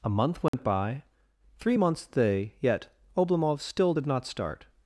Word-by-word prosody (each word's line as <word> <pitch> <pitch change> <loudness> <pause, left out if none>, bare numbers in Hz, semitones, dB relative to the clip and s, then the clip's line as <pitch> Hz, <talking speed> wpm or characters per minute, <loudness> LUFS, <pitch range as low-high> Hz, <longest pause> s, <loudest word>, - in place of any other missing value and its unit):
A 115 - -1
month 110 +11 0
went 135 -5 0
by, 105 +7 -1 0.6
three 240 +1 +2
months; 175 -8 +2
they 105 -4 +1
yet - - +1 0.3
Oblomov 165 -5 +3
still 180 +4 +2
did 155 -4 0
not 130 -3 -1
start. - - -6
145 Hz, 160 wpm, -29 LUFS, 110-170 Hz, 0.6 s, Oblomov